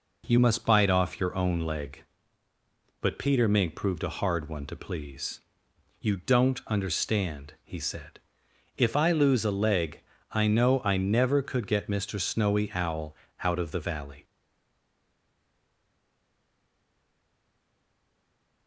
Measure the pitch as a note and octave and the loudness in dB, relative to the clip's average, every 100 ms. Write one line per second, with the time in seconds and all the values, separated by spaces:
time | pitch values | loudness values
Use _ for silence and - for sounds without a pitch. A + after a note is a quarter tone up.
0 | _ _ - A#2+ B2 - - G#2+ G2+ F#2 | _ _ 0 4 4 2 2 4 4 4
1 | F2+ - F#2 F#2+ F#2 E2+ E2 D#2 D2 - | 2 -2 -4 0 0 0 -2 -4 -6 -12
2 | _ _ _ _ _ _ _ _ _ _ | _ _ _ _ _ _ _ _ _ _
3 | G2+ - C#3 C3 A2 G#2 F2 - G2 F2 | -4 -2 0 2 4 4 2 -2 -2 -2
4 | E2 - G2 E2+ D2 D2+ C#2+ - - F2 | -4 -2 -2 -2 -4 -8 -8 -12 -8 -8
5 | C#2+ C#2+ - - _ _ _ _ _ _ | -8 -12 -12 -12 _ _ _ _ _ _
6 | A2 G2 - B2 B2+ B2+ - G#2 F#2+ - | -2 -2 2 4 4 0 -2 -2 -2 -4
7 | - G#2+ F2+ D2 D2 - _ F2 - E2 | -2 -2 -2 -6 -14 -20 _ -8 -8 -10
8 | D2 - _ _ _ _ _ - A#2+ D3 | -14 -20 _ _ _ _ _ 0 2 2
9 | E3 D#3+ C#3+ B2+ G#2 G2 G#2+ F#2+ E2 - | 2 4 4 4 2 0 2 2 0 -6
10 | _ _ _ A2 G#2+ A2 B2 C3 G2+ F#2+ | _ _ _ 0 2 4 4 2 0 0
11 | F#2+ A2+ B2+ C#3+ C3+ B2+ G2+ G#2 - G2+ | 2 2 2 0 -2 -6 0 -2 0 -4
12 | - G2 - - G#2 G#2 G#2 F2+ F2 D#2+ | -4 -6 -4 0 0 0 -2 -4 -4 -4
13 | D#2 - _ _ F#2 F2 E2 F2 E2 D2+ | -8 -12 _ _ -2 -2 -4 -4 -4 -6
14 | C#2+ C#2+ _ _ _ _ _ _ _ _ | -10 -16 _ _ _ _ _ _ _ _
15 | _ _ _ _ _ _ _ _ _ _ | _ _ _ _ _ _ _ _ _ _
16 | _ _ _ _ _ _ _ _ _ _ | _ _ _ _ _ _ _ _ _ _
17 | _ _ _ _ _ _ _ _ _ _ | _ _ _ _ _ _ _ _ _ _
18 | _ _ _ _ _ _ | _ _ _ _ _ _